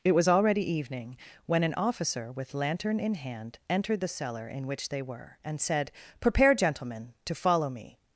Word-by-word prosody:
It 185 -1 +5
was 170 +2 +5
already 205 +3 +5
evening 130 -8 -5 0.3
when 170 0 +2
an 165 -1 0
officer 170 - -1
with 135 +1 -9
lantern 175 +10 -1
in 215 0 -1
hand 120 - -9
entered 200 +4 0
the 185 - -2
cellar 115 -10 -6
in 135 +3 -8
which 140 +1 -5
they 140 -1 -4
were, 130 -3 -13
and 155 -1 -5
said, 150 -4 +1 0.3
"Prepare, 270 +3 +7
gentlemen, 120 - -2
to 170 - -3
follow 170 -5 +2
me." 120 -5 -13
155 Hz, 185 wpm, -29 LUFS, 130-185 Hz, 0.3 s, Prepare